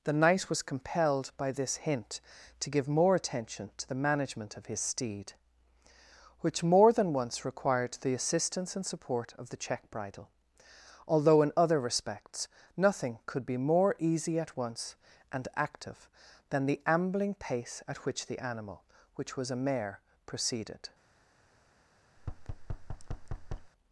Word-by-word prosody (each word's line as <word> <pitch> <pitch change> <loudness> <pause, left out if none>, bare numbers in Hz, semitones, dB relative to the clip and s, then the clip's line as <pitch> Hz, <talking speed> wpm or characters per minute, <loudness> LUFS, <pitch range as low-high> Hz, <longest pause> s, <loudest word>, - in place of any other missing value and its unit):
The 150 - 0
knight 165 +5 +5
was 160 -2 0
compelled 140 0 0
by 135 -2 -2
this 135 -1 -1
hint 140 -10 -4 0.4
to 140 - -3
give 145 -1 +1
more 165 +6 +6
attention 115 - -3
to - - -6
the 135 -1 -4
management 135 -7 -1
of - - -15
his 110 - -5
steed, 105 -6 -3 1.1
which 165 +2 -1
more 190 +7 +10
than 220 -9 +2
once 125 -2 -2
required 125 -2 -1
the 130 -2 0
assistance 165 +8 0
and 195 - -4
support 130 -11 -5
of 125 0 -14
the - - -9
check 125 -2 -6
bridle, 100 -4 -10 0.8
although, 155 -1 +7
in 150 - +1
other 165 -2 +5
respects, 120 -4 -3 0.3
nothing 175 - +2
could 140 -4 -5
be 125 +1 -3
more 165 +9 +4
easy 165 0 +1
at 160 -4 -7
once, 115 -2 -5 0.4
and - - -5
active, - - -5 0.4
than 140 -1 0
the 145 +1 0
ambling 185 +5 +2
pace 125 -10 -6
at - - -9
which - - -3
the - - -8
animal 110 -8 -8 0.3
(which - - -8
was 130 -1 -3
a - - -2
mare) 125 -7 -2 0.2
proceeded. - - -4
140 Hz, 140 wpm, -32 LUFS, 125-165 Hz, 1.1 s, more